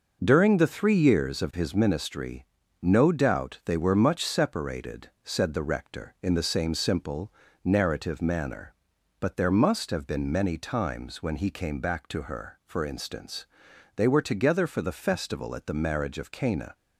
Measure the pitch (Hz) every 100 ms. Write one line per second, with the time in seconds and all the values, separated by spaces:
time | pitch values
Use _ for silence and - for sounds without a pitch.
0 | _ _ 90 147 208 196 160 - 208 202
1 | 147 92 67 71 85 85 80 92 110 78
2 | - 76 64 64 _ _ _ _ 87 104
3 | 156 156 135 76 65 - - 85 87 98
4 | 127 - - - 151 87 71 64 60 58
5 | - _ - - 90 78 76 69 _ -
6 | - _ 92 85 82 - 82 80 - 87
7 | 80 73 101 _ _ _ 90 101 92 73
8 | 90 76 82 85 69 52 - _ _ _
9 | _ _ 95 - 90 98 160 226 - 82
10 | 69 73 69 85 98 80 - 123 85 60
11 | 62 - 82 73 95 - 85 71 87 85
12 | _ 80 69 62 53 - _ 90 73 67
13 | - - - - - _ - - _ -
14 | 113 147 - 104 131 175 170 - 90 -
15 | - 185 - 69 60 64 - 76 80 76
16 | 71 76 71 - 131 82 57 - _